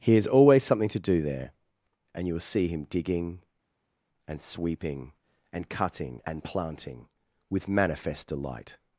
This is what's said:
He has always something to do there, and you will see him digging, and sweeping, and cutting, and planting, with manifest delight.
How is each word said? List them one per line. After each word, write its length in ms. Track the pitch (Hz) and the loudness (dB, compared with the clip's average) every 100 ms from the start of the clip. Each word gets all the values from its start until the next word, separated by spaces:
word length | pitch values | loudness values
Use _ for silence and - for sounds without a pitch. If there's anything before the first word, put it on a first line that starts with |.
He 140 | - | 6
has 100 | 113 | 4
always 380 | 104 135 143 135 | 6 8 8 8
something 260 | - 110 107 | 6 2 2
to 100 | 110 | -2
do 220 | 92 87 | 0 0
there, 300 | 73 67 64 _ _ _ _ _ _ | 0 -6 -10 _ _ _ _ _ _
and 100 | 87 | -8
you 80 | 90 | -6
will 60 | 82 | -2
see 280 | - 107 87 | 0 0 0
him 180 | 82 | -4
digging, 580 | 73 90 82 87 85 87 _ _ _ _ _ _ _ _ - | -4 -4 -2 -2 -4 -10 _ _ _ _ _ _ _ _ -12
and 140 | 78 | -8
sweeping, 720 | - - 85 80 80 69 64 _ _ _ _ | -6 -4 -2 -4 -6 -8 -12 _ _ _ _
and 160 | 87 85 | -12 -10
cutting, 520 | - 92 - 71 60 - | -4 -4 -4 -10 -10 -10
and 180 | 80 | -10
planting, 640 | - 98 82 76 - 62 - _ _ _ _ | -6 -6 -6 -8 -12 -14 -20 _ _ _ _
with 180 | 98 - | -6 0
manifest 580 | 101 92 76 82 76 - | 0 0 -2 -6 -6 -6
delight. 540 | 73 69 58 - - _ | -6 -6 -10 -16 -20 _